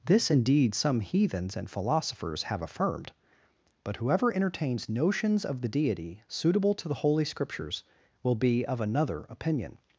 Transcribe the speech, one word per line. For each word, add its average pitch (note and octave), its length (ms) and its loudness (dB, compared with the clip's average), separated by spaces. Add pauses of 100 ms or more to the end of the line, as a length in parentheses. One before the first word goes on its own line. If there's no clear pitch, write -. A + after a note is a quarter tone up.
This G#3+ 260 4
indeed C3 420 4
some B2+ 280 0
heathens F#2+ 540 0
and G2 140 -6
philosophers G2 760 -2
have G2 200 -4
affirmed, - 480 -4 (720)
but G#2 140 -6
whoever C#3+ 360 2
entertains F3+ 560 -2
notions F#3+ 560 0
of B2+ 160 -4
the A#2+ 80 -2
Deity G#2+ 580 -2
suitable G3 480 2
to G3+ 120 -10
the D3 160 -4
Holy D3+ 220 4
Scriptures - 580 -6 (380)
will B2 140 2
be A#2+ 280 2
of B2+ 160 -4
another G#2+ 480 -2
opinion. A2+ 500 -4 (220)